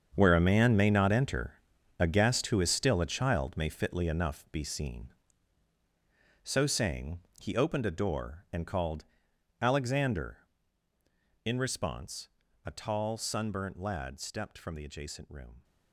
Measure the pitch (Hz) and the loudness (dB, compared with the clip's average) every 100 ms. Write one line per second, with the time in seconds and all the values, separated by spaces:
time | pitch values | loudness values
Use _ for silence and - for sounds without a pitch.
0 | _ - 98 85 90 104 120 104 104 101 | _ 4 6 8 6 6 6 6 6 6
1 | 98 110 139 62 - - _ _ _ - | 4 2 0 -4 -8 -12 _ _ _ 0
2 | 85 92 113 127 - 107 85 - 135 95 | 2 4 4 2 0 0 2 2 2 2
3 | 82 - 131 98 67 - 78 - - 87 | 0 -2 0 0 -2 -4 -4 -4 -4 -2
4 | 85 80 82 76 - 80 71 - 71 58 | -2 0 -2 -4 -10 -8 -8 -6 -8 -8
5 | 62 _ _ _ _ _ _ _ _ _ | -14 _ _ _ _ _ _ _ _ _
6 | _ _ _ _ - 170 147 - 104 64 | _ _ _ _ -2 0 2 2 0 -2
7 | 67 87 _ - - 104 156 151 110 85 | -8 -10 _ -12 -4 0 0 0 -2 -2
8 | 101 71 58 82 _ 85 82 95 85 78 | -2 -2 -6 -14 _ -8 -4 -4 -4 -6
9 | - _ _ _ _ _ 117 139 120 139 | -12 _ _ _ _ _ 0 0 0 -2
10 | 135 95 60 - _ _ _ _ _ _ | 0 -2 -6 -14 _ _ _ _ _ _
11 | _ _ _ _ 110 123 127 - 92 60 | _ _ _ _ -4 -2 -2 -4 -6 -6
12 | - - - _ _ _ - - 113 107 | -12 -14 -16 _ _ _ -14 -10 -4 -2
13 | 107 113 - 110 107 98 95 - 101 87 | -2 -6 -4 -4 -4 -4 -6 -6 -6 -6
14 | 65 71 - 107 104 - - 78 73 73 | -8 -10 -10 -10 -10 -10 -10 -10 -10 -12
15 | 73 - - 73 60 60 _ _ _ | -12 -12 -14 -16 -16 -20 _ _ _